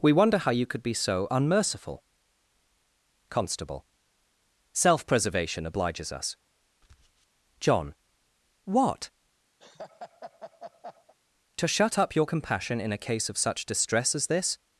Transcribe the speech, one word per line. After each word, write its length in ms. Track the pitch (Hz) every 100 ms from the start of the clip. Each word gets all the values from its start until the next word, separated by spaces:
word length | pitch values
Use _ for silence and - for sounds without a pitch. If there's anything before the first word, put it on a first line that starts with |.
We 100 | 151
wonder 280 | 151 214 208
how 120 | 135
you 140 | 123
could 160 | 123 117
be 140 | 117
so 320 | 113 - 92 98
unmerciful! 720 | 127 143 196 - - - 67 _ _ _ _ _ _ _ _ _ _ _ _ _
Constable. 560 | 127 92 - 78 69 _ _ _ _ _ _ _ _ _
Self 320 | - 180 160
preservation 600 | - 123 104 90 82 -
obliges 460 | 80 98 87 82 80
us. 240 | 67 - - _ _ _ _ _ - _ _ _ _ _ _
John. 340 | - 107 73 - _ _ _ _ _ _
What! 460 | - 220 247 - - _ _ _ _ _ - _ 208 _ 226 _ 233 _ 277 _ - _ 240 - _ _ _ _ _ -
To 100 | 170
shut 300 | - 220 -
up 160 | 190
your 120 | 160
compassion 580 | 151 160 - 101 - 120
in 100 | 107
a 60 | 104
case 320 | - 113 -
of 80 | 101
such 280 | 120 -
distress 500 | - 110 - 113 123
as 120 | 147 -
this? 300 | 165 - - _